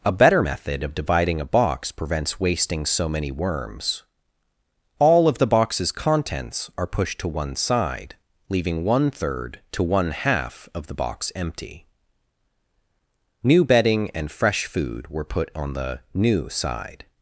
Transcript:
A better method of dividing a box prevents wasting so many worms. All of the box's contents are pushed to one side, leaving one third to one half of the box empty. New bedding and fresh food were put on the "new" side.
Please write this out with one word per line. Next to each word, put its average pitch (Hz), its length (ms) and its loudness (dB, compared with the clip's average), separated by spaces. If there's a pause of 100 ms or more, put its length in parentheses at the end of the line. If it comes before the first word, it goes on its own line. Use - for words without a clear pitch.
A 107 80 2
better 135 300 6
method 73 460 -2
of 73 100 -6
dividing 85 460 2
a 71 40 -4
box 90 460 2
prevents 78 480 -4
wasting 85 460 0
so 82 240 -2
many 76 240 -2
worms. 67 720 -6 (920)
All 165 300 6
of 143 120 2
the 127 80 4
box's 110 440 2
contents 82 880 -4
are 90 80 -2
pushed - 340 -4
to 90 80 -4
one 73 280 -4
side, 98 580 -2 (340)
leaving 85 360 -2
one 135 260 2
third 64 480 -6 (140)
to - 100 -2
one 87 300 0
half 76 600 -4
of 80 140 -8
the - 80 -12
box 64 400 -6
empty. - 540 -8 (1500)
New 156 220 6
bedding 110 480 4
and 78 180 -6
fresh - 360 0
food 62 420 -4
were 78 160 -6
put - 320 -2
on 71 180 -4
the 65 260 -6 (140)
"new" 98 340 2
side. - 580 -8 (160)